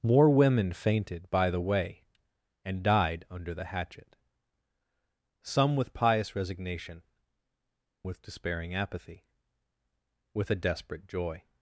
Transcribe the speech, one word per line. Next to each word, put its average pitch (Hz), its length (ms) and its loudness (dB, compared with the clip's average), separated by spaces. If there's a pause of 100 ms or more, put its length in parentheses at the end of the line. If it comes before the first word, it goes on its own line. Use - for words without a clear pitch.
More 135 280 6
women 131 420 4
fainted 95 560 -2
by 92 220 2
the 90 100 0
way 92 440 -2 (600)
and 95 160 -6
died 90 480 2
under 87 240 -8
the 78 120 -8
hatchet, - 500 -10 (1300)
some 143 320 2
with 131 180 -2
pious 113 420 0
resignation, 90 680 -8 (1000)
with 92 200 -10
despairing 85 520 -6
apathy, 92 520 -8 (1080)
with 104 160 -2
a 107 60 2
desperate 87 540 -6
joy. 87 340 -6 (200)